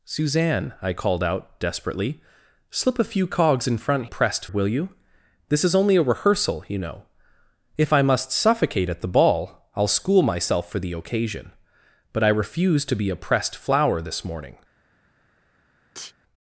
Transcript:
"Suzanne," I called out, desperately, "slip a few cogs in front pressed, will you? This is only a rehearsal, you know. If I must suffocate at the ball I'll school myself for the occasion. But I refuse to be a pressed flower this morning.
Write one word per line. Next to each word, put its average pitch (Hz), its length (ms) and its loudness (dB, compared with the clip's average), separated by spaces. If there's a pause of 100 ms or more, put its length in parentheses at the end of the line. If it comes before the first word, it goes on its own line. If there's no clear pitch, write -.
"Suzanne," 151 760 -2
I 95 120 -2
called 90 300 0
out, 87 360 -4
desperately, 95 640 -4 (480)
"slip - 260 0
a - 60 0
few 190 240 -2
cogs 160 400 2
in 120 100 0
front 131 300 -2
pressed, - 400 -2
will 98 220 0
you? 143 220 -4 (580)
This 147 160 2
is 175 100 2
only 196 220 4
a 175 60 4
rehearsal, 123 680 0
you 101 80 -4
know. 87 300 -8 (720)
If 151 120 2
I 147 120 4
must 135 280 2
suffocate 156 600 0
at 85 100 -6
the - 80 -4
ball 92 680 0
I'll 104 120 2
school 196 320 2
myself 90 500 0
for - 80 -4
the 90 140 -4
occasion. 110 600 -6 (600)
But 110 100 0
I 107 60 6
refuse 147 560 2
to 123 120 -2
be 101 120 -2
a 90 80 -4
pressed - 400 -2
flower 135 460 0
this 82 240 -8
morning. 78 320 -10 (1800)